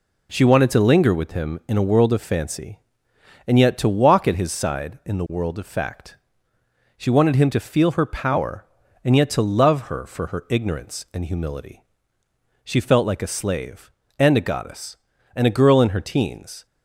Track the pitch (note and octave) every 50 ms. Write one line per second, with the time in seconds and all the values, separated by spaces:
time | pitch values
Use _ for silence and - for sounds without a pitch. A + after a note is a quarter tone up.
0 | _ _ _ _ _ _ - - C3 B2 B2+ C3+ C3+ B2 - A#2+ G#2 A2 C#3+ F#3
1 | E3+ A#2 F2+ D#2+ D#2+ - - F2+ D#2 D2+ D#2+ E2+ _ - A2 G#2 G2 F#2+ G#2 A2+
2 | A#2 A#2 A#2 G#2+ - - G#2+ E2+ D#2 E2+ - - - - G2+ _ _ _ _ _
3 | _ _ _ _ _ _ - _ _ - B2 B2 B2+ B2 B2 - - A2 G2 G2+
4 | A#2+ C#3+ F3 F#3+ - A#2+ F2 F2+ F#2 D#2 - - - E2+ C#2+ C2+ C#2+ D#2+ - -
5 | _ - - F#2 F2+ - E2 F2 F2 E2+ E2 G2+ F#2 - - G2 D2+ A#1 - -
6 | _ - - _ _ _ _ _ _ _ _ _ _ _ _ _ _ _ _ _
7 | - C3 A#2+ C#3+ D#3 D#3+ C3+ C3 C#3+ C#3 - A#2 - - - D3+ D#3+ E3+ - -
8 | D#3 - - - - C3 C3+ G2 D2 A1+ - - _ _ _ _ _ _ _ _
9 | _ B2+ B2+ C#3 D3 C#3+ - - G#2+ G#2 G2+ G#2+ C3 D3 D#3 C#3 A#2+ - D2+ B1+
10 | C2 - - - E2+ D#2 - F2 - _ A#2+ A#2 A2+ G2+ E2 C2+ A#1 - - -
11 | - _ - F2+ F2 D2+ F#2+ E2+ E2 D2+ C#2+ C2+ - - - _ _ _ _ _
12 | _ _ _ _ _ _ _ _ _ _ _ _ _ - - C3 - - C3 A#2+
13 | G2+ G#2+ F#2+ - F#2+ - - - - G2+ F#2 D2 B1+ B1+ - - - _ _ _
14 | _ _ _ - C#3 D3 D3 A#2 E2+ - D#2 B1 G#1 G1+ - - - - - _
15 | _ _ _ _ _ _ _ - A#2+ A#2+ G2+ B2+ C3+ C#3 C3+ C3 B2 G#2+ F#2+ F#2+
16 | - - - D3 A2 D2 A#1 G#1 - - - - _ _ _ _